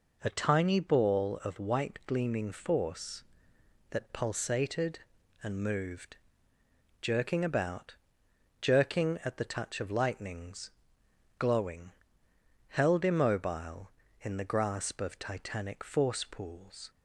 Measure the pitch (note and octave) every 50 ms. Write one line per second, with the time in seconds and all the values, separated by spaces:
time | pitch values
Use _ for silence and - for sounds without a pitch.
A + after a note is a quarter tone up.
0 | _ _ _ _ - - - - - - D3+ D#3 E3+ F#3 F#3+ F#3+ E3 - D#3 C3
1 | A2 G2+ G2 G2 G2 G2+ G#2 - - G#2 F#2 - G2+ G2+ A#2 C3+ C#3+ - - -
2 | - - C3 B2+ B2 A#2+ A#2 A2 G#2+ G#2 F#2+ - - - F3 C3+ F2+ D#2+ E2+ -
3 | - - - - - - - - _ - _ _ _ _ _ _ _ _ - G#2+
4 | - _ - - B2 A2+ G2+ - - - A#2+ B2 C#3+ C3 - - E3 E3 D#3+ -
5 | - _ _ _ _ _ _ _ - A2 G2 F#2+ G2+ G#2 G#2 G2 F#2+ F#2 F2 F2+
6 | - _ - - _ _ _ _ _ _ _ _ _ _ _ _ _ _ _ _
7 | - - A2+ A#2 B2 - F3 E3+ F3 E3+ C#3+ A#2 F#2 F2 F2+ F#2 - - - _
8 | _ _ _ _ _ _ _ _ _ _ _ _ - - B2+ C#3 C#3 - - F3
9 | E3 D#3+ E3 - - B2+ - - A#2+ - - B2+ A2+ - - - A#2 F#2+ G2+ A2+
10 | B2+ B2+ A2 - G#2 F#2+ F2 E2+ E2+ F2 F2+ - - - _ _ _ _ _ _
11 | _ _ _ _ _ _ _ _ B2 B2 A#2+ A2+ G2+ F2+ E2 E2+ F2 F#2 - _
12 | _ _ _ _ _ _ _ _ _ _ _ _ _ _ - - C#3 D#3 F3 F3
13 | E3 F#3 F3 D#3+ C#3+ A#2 G#2 F#2+ - F#2 E2+ D#2+ E2 E2 E2 F2+ G2 - _ _
14 | _ _ _ _ - A2 G2 F#2+ G2 G2 - G#2+ A2 G#2 G2 G2 - - - -
15 | G2+ F2+ - _ - - G2 F#2 - - - A2 G2 G2 G2 _ - - - D3
16 | C#3+ B2+ A#2 - - - - - G2 E2 E2+ F2 G2 F#2+ - - - - _ _